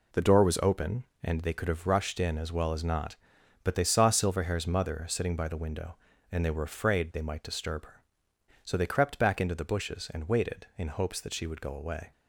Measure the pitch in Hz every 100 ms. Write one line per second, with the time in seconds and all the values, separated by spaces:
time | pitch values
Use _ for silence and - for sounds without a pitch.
0 | _ - 87 98 95 - 95 95 76 117
1 | - _ - 82 82 - 87 82 92 95
2 | - - 87 78 82 85 82 80 82 80
3 | - - _ _ _ _ - 92 87 -
4 | 113 - 101 95 85 85 85 90 87 78
5 | 82 - 90 82 80 82 80 80 82 -
6 | _ _ _ 87 82 78 73 - 110 95
7 | 82 82 78 76 - - - 78 - -
8 | _ _ _ _ _ _ - 90 90 -
9 | 143 - 107 - 90 82 78 104 - -
10 | - 82 80 117 - - - - 80 76
11 | 92 - - - 82 78 69 71 78 78
12 | - _